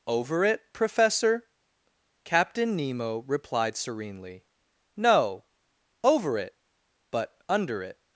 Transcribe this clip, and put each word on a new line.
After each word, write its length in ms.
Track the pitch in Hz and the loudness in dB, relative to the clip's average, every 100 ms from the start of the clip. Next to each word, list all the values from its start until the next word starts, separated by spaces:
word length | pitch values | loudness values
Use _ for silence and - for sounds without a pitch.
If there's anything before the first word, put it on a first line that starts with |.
"Over 380 | - 117 123 165 | -2 -2 -2 0
it, 300 | 202 220 _ | 0 0 _
professor?" 720 | - 220 - 220 - 220 233 _ _ _ _ _ _ _ _ | -4 -2 4 2 4 0 0 _ _ _ _ _ _ _ _
Captain 520 | - 170 180 - 233 | 0 2 2 -2 -2
Nemo 440 | 190 139 123 113 113 | 0 -2 -4 -4 -6
replied 580 | 131 139 - 120 113 110 | -4 -4 -2 -2 0 -2
serenely. 680 | - 110 107 95 92 92 _ _ _ _ _ | -8 -8 -10 -12 -14 -16 _ _ _ _ _
"No, 500 | - 233 196 110 95 _ _ _ _ _ _ | 0 4 4 4 -4 _ _ _ _ _ _
over 340 | 247 311 165 110 | 2 4 0 -2
it, 180 | 95 _ _ _ _ _ _ | -4 _ _ _ _ _ _
but 260 | 120 110 _ - | -4 -4 _ -2
under 340 | 202 170 104 | -2 -2 -6
it." 200 | 92 - _ | -8 -12 _